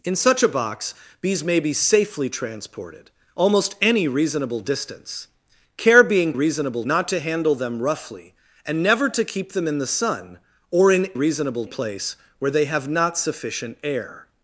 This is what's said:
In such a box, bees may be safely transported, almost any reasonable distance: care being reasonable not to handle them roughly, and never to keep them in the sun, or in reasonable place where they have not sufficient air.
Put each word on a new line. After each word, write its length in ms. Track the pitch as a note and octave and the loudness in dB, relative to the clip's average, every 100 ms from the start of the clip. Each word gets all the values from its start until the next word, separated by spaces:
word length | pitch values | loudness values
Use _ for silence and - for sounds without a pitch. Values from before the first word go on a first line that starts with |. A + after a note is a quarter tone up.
In 120 | F3+ | -4
such 260 | F#3 B3+ B3+ | 2 2 4
a 60 | A#3 | 2
box, 480 | C3 A2+ G#2+ - - - _ | 0 -4 -6 -12 -12 -20 _
bees 220 | F#3 F#3 | -2 -2
may 160 | D#3 E3+ | 2 0
be 140 | D3+ | 0
safely 540 | C#3 - G#3+ G#3 - C3 | -2 2 2 2 -2 -4
transported, 840 | - A#2 A2 - - F2+ D#2 - _ _ | -4 -8 -8 -12 -12 -12 -14 -20 _ _
almost 400 | - F#3+ G3+ G3 - | 0 4 4 0 0
any 260 | G#3 A#3 D#3+ | 2 2 2
reasonable 520 | C3 D#3 D3 C3 A#2 | 0 0 -2 -4 -4
distance: 680 | G2+ C3+ - - - - - _ _ _ _ - | -4 -4 -6 -14 -14 -16 -16 _ _ _ _ 2
care 240 | A3 A#3+ | 8 8
being 320 | G3+ G3 E3 | 8 4 2
reasonable 520 | B2+ D#3 D3 C#3 A#2 A2+ | 0 0 0 -4 -2 -2
not 200 | E3 F#3 | -2 0
to 100 | F3+ | -4
handle 340 | D#3 E3 D#3 | -2 0 0
them 260 | C3 B2 A#2 | 0 -2 -2
roughly, 540 | C3 D#3 - G2 E2+ _ _ _ - | -4 -4 -8 -16 -18 _ _ _ -6
and 160 | D#3+ | 0
never 260 | F3+ A3+ C#4 | 2 2 0
to 140 | - | -2
keep 280 | A3 G3 F#3+ | -2 -4 -4
them 160 | F#3+ D#3+ | -4 -2
in 100 | D3 | -2
the 80 | C3 | -2
sun, 540 | - A3+ A#2 F2+ F2+ _ _ _ | -2 -2 -4 -10 -20 _ _ _
or 200 | F3 F#3+ | 4 6
in 200 | F#3 F#3+ | 6 0
reasonable 520 | B2 D3+ D3 C#3+ A#2+ | 0 0 0 -2 -4
place 540 | A2 - A2+ G2 - - _ _ | -6 -6 -6 -6 -10 -12 _ _
where 120 | C#3 | 0
they 140 | C#3+ | 2
have 240 | C#3+ D#3 C3+ | 2 0 -2
not 280 | E3 E3+ E3+ | 0 0 0
sufficient 600 | D#3+ - A#2 - A#2+ B2 | -4 -4 -8 -6 -10 -8
air. 460 | D3 C3+ G2+ - - _ | -4 -4 -6 -16 -20 _